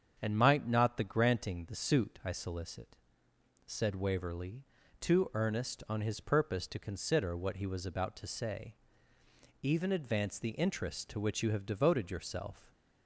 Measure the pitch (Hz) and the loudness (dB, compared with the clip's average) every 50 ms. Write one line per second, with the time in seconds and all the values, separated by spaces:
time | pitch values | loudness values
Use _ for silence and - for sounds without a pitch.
0 | _ _ _ _ - 107 104 107 117 135 147 147 - 120 117 117 120 120 - - | _ _ _ _ -2 0 4 6 8 8 6 6 2 2 4 4 4 4 4 -2
1 | 110 95 - 113 117 123 120 110 - 104 87 87 85 - 110 - - - 151 135 | -4 0 2 4 6 6 4 4 0 -6 -6 -6 -6 -8 -8 -8 0 2 4 4
2 | 107 - _ - - 92 82 - - 90 85 85 82 - - - - _ - _ | 4 0 _ -8 -6 -6 -6 -4 -6 -6 -6 -6 -6 -8 -12 -14 -16 _ -20 _
3 | _ _ _ _ _ _ _ _ _ _ _ _ _ - - - 117 104 95 95 | _ _ _ _ _ _ _ _ _ _ _ _ _ -12 -4 -2 0 0 0 0
4 | 95 98 95 90 87 87 85 87 90 92 107 135 139 _ _ _ _ _ _ _ | 2 2 2 2 0 -4 -4 -4 -6 -8 -8 -12 -16 _ _ _ _ _ _ _
5 | - - 170 185 190 - - 107 110 110 107 117 127 - - - - - 110 110 | 2 4 4 4 4 2 0 0 0 0 0 0 -2 -4 -8 -12 -6 -4 -4 -2
6 | 104 113 104 - - - 143 151 151 - - 90 - - - 98 - - 101 - | -2 -2 -4 -6 0 2 2 2 4 2 -2 -4 -4 -6 -10 -8 -6 -6 -8 -6
7 | - - 156 156 104 87 87 87 92 95 - 92 98 95 95 92 90 95 85 92 | -2 2 2 2 2 0 -4 -2 -2 -4 -2 -2 -4 -4 -4 -4 -4 -4 -2 -2
8 | 92 107 - - - 98 - - 120 110 101 98 - 110 - _ _ _ _ _ | -2 -2 -4 -12 -12 -10 -6 -6 -4 -4 -6 -6 -10 -14 -16 _ _ _ _ _
9 | _ _ _ _ _ _ _ _ - - _ _ - 135 156 165 175 196 196 180 | _ _ _ _ _ _ _ _ -20 -20 _ _ 0 0 0 0 2 0 -2 -2
10 | 143 110 113 104 104 101 - - - 123 - - 160 196 - - 98 82 - - | 0 -2 0 0 0 -2 -4 -4 -6 -6 0 0 0 0 0 -2 -4 -4 -4 -6
11 | - - - 107 101 107 - - 113 110 107 101 98 101 104 98 135 165 175 135 | -10 -6 -6 -2 -2 0 0 0 0 0 0 -2 -2 -4 0 4 4 4 4 2
12 | 95 90 95 85 - - - 90 98 - - - - - _ _ _ _ _ _ | -2 -4 -6 -6 -6 -6 -8 -6 -8 -8 -12 -14 -20 -20 _ _ _ _ _ _
13 | _ | _